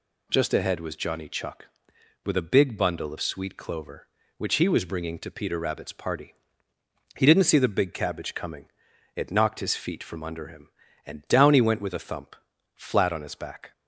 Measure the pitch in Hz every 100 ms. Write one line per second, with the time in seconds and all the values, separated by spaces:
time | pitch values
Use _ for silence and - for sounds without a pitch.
0 | _ _ _ 131 127 110 95 85 82 -
1 | 87 80 78 - 76 - - _ _ _
2 | _ _ - 92 80 131 143 101 95 85
3 | 76 76 - - 95 - - 82 73 73
4 | _ _ _ _ 104 - 190 147 87 92
5 | 85 82 95 - 101 85 82 78 78 -
6 | 92 85 76 _ _ _ _ _ _ _
7 | _ - 139 170 180 147 127 98 92 -
8 | 90 82 82 - 85 73 73 _ _ _
9 | _ - 78 101 110 - 92 - - 82
10 | - 82 80 80 78 80 73 _ _ _
11 | - 76 _ 123 147 143 110 110 101 87
12 | - 78 69 - _ _ _ _ - 104
13 | 90 80 73 - 73 - - _